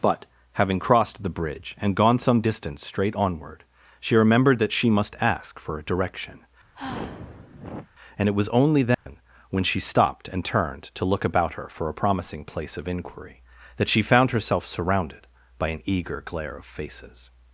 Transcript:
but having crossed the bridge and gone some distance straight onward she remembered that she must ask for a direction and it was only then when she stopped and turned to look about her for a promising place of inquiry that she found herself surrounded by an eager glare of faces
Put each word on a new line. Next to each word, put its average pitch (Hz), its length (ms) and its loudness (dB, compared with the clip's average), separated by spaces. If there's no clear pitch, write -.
but 95 240 2
having 95 260 2
crossed 113 440 2
the 95 60 -2
bridge 80 500 -6
and 101 160 0
gone 113 240 4
some 120 220 2
distance 85 440 -4
straight 101 300 -2
onward 87 480 -4
she - 160 0
remembered 117 440 6
that 107 120 0
she - 180 2
must 104 320 0
ask - 380 -2
for 80 180 -8
a 76 80 -12
direction - 560 -4
and 104 120 2
it 101 60 0
was 101 140 2
only 139 320 4
then - 360 -2
when 95 140 0
she - 160 -2
stopped - 500 0
and 92 140 -4
turned 78 400 -2
to - 220 -6
look 95 180 0
about 85 300 0
her - 140 -12
for 82 200 -6
a 76 60 -4
promising 90 520 -2
place - 320 -8
of 87 100 -8
inquiry - 560 -8
that - 140 0
she 110 120 4
found 127 300 6
herself 104 340 0
surrounded 90 640 -2
by 78 100 -2
an 78 180 -6
eager 82 380 -4
glare 76 320 -8
of 78 80 -16
faces - 680 -14